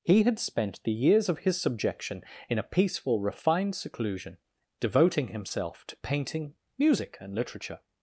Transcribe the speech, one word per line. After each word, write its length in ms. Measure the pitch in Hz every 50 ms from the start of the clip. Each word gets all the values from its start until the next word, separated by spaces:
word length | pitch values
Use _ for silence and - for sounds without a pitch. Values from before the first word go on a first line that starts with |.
| _
He 200 | - 185 220 202
had 160 | 233 226 -
spent 420 | - - _ - 110 101 - - _
the 80 | 113
years 380 | 110 110 123 156 202 220 208 -
of 100 | 160 -
his 220 | - - - -
subjection 600 | - 151 127 107 - 104 - - - - 98 92 - - - - - _
in 80 | 120
a 60 | 110 -
peaceful, 560 | _ - 175 202 185 - - _ 135 120 104
refined 560 | 101 101 - - - 156 160 180 196 101 98
seclusion, 640 | - - - - - 110 107 98 92 - 90 90 _ _ _ _ _ _ _ _ _
devoting 500 | - 107 101 131 165 180 - 156 131 104
himself 560 | - 107 98 - - 107 90 85 - - _ -
to 80 | -
painting, 580 | _ - - 143 147 139 - - 160 156 143 - _ _ _ _
music, 400 | - 277 320 269 - - - - -
and 140 | 101 101 98
literature. 460 | 107 127 - - 104 - - 87 - _ _ _ _